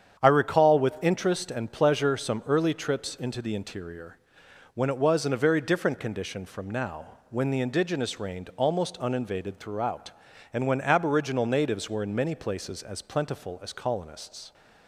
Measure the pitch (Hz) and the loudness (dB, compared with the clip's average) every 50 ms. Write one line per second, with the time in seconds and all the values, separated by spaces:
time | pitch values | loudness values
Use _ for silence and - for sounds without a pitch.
0 | _ _ _ _ - 135 143 147 135 - - 165 156 156 151 143 131 131 131 - | _ _ _ _ 6 8 8 8 2 4 4 6 8 8 8 6 4 2 0 2
1 | - 165 185 - - 185 180 170 - - 120 123 113 110 - - 156 147 151 - | 2 2 2 2 2 0 0 0 -4 -6 -4 -4 -4 -6 0 2 4 4 4 4
2 | 143 139 135 123 - - 113 110 - - 143 156 160 165 151 160 - - 139 131 | 2 0 0 0 -2 -2 -4 -4 0 0 0 2 2 0 -2 -2 -2 -4 -4 -4
3 | - - - - 123 127 117 120 117 113 107 101 98 - - 101 87 85 85 85 | -4 -10 -8 -6 -6 -6 -6 -4 -4 -4 -4 -4 -6 -8 -10 -10 -10 -10 -12 -12
4 | 82 85 - _ _ _ _ - - - - - - - _ 113 131 135 135 127 | -14 -16 -18 _ _ _ _ -20 -20 -20 -20 -20 -20 -12 _ 0 0 0 2 2
5 | 139 156 165 156 143 143 135 113 135 156 160 156 131 113 175 175 - 175 131 - | 4 4 4 4 2 0 0 4 4 4 4 2 2 0 0 2 2 -2 -2 0
6 | - 117 101 95 92 - - 101 92 - - - 95 98 107 127 131 104 82 78 | -4 -6 -4 -4 -6 -6 -8 -10 -10 -8 -10 -10 -8 -6 -4 -4 -4 -6 -8 -10
7 | 80 - - - _ _ 113 123 135 139 135 131 127 127 120 165 185 175 180 143 | -14 -16 -20 -20 _ _ -2 -2 0 0 2 0 0 0 0 0 0 0 0 -2
8 | 123 110 - - 107 95 90 90 90 - - - 127 151 170 180 180 - - - | -2 -4 -4 -6 -6 -6 -6 -8 -10 -12 -2 0 2 2 2 0 -2 -4 -4 -4
9 | 123 123 127 127 120 101 101 92 92 101 95 _ - 110 104 104 117 120 90 - | -2 -2 -2 -2 -2 -2 -4 -4 -4 -6 -10 _ -10 -8 -4 -2 -2 -2 -2 -6
10 | - - - - - - - - - - - 123 131 135 131 131 - 135 151 175 | -12 -18 -20 -20 -20 -20 -20 -20 -20 -6 -4 -2 0 0 0 0 4 4 4 4
11 | 170 151 143 151 147 135 135 127 117 117 127 143 151 135 110 98 - - 110 107 | 4 2 2 2 0 2 0 0 2 2 2 2 2 0 -2 -4 -4 -4 -4 -4
12 | 104 101 101 113 135 165 160 - - 113 98 92 - - 95 - - - 98 - | -2 -2 -2 -2 -2 -2 -4 -4 -4 -4 -4 -4 -6 -10 -10 -12 -10 -12 -12 -12
13 | - - - 147 151 - 139 - - 95 90 90 98 - - - - 127 120 101 | -12 -4 -4 -4 -2 -2 -6 -8 -8 -12 -12 -10 -12 -14 -14 -6 -2 -2 -2 -2
14 | 85 78 76 - - - - - - - _ - _ - _ _ _ | -6 -10 -14 -16 -16 -16 -16 -16 -18 -18 _ -20 _ -20 _ _ _